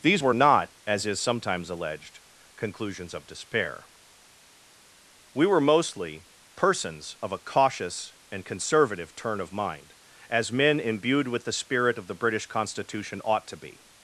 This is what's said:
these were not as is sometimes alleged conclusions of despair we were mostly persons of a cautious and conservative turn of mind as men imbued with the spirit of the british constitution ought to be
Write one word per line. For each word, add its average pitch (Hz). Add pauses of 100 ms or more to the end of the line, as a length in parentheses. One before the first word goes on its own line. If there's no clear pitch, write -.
these 170
were 131
not 120 (120)
as 104
is 101
sometimes 98
alleged 80 (380)
conclusions 98
of 78
despair 82 (1500)
we 143
were 190
mostly 101 (280)
persons 90
of 98
a 92
cautious - (160)
and 95
conservative 104
turn 107
of 87
mind 92 (340)
as 113
men 147
imbued 120
with 120
the 113
spirit 123
of 92
the 98
british 110
constitution 104
ought 107
to 95
be 73 (180)